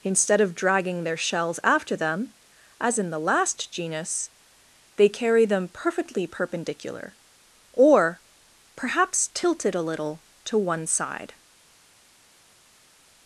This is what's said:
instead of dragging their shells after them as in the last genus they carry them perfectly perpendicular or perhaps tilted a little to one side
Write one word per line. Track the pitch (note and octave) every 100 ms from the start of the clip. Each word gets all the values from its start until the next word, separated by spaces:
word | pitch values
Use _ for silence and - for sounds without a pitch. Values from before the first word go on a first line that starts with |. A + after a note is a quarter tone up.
instead | F#3+ F#3+ - G#3
of | G3+
dragging | E3+ F#3+ F#3+ F#3 F3+
their | E3 E3
shells | - F3 E3+ E3
after | - D4+ -
them | F#3 D#3+ E3 B3 - _ _ - _
as | A#3 A3
in | F3+
the | D#3+
last | E3 C#4+ - - -
genus | - E3+ D#3 F3+ - - _ _ _ _ _ _
they | - G#3
carry | G#3 A#3 A3+
them | A3 G3+ F3+
perfectly | - E4+ E4+ F4 A#3
perpendicular | E3+ - F3+ F3 D#3 D#3 - - - _ _ _ _ _ _
or | - C#4+ B3+ E3 F3+ _ _ _ _ _
perhaps | - B3 D#4+ F#4 - -
tilted | - B3+ - G#3+
a | F3+
little | E3 D#3+ D3+ D#3+ _ _
to | - A3
one | F#3 E3 D#3+
side | - C3+ - - - _ _ _ _ _ _ _ _ _ _ _ _ _ _ _ _ _ _